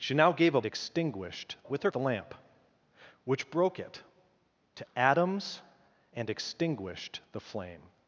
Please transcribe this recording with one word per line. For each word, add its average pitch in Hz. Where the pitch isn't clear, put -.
She -
now 156
gave 160
a 127
extinguished 104
with 139
her 202
the 123
lamp, 123
which -
broke 180
it -
to -
atoms 170
and 113
extinguished 104
the 110
flame. 90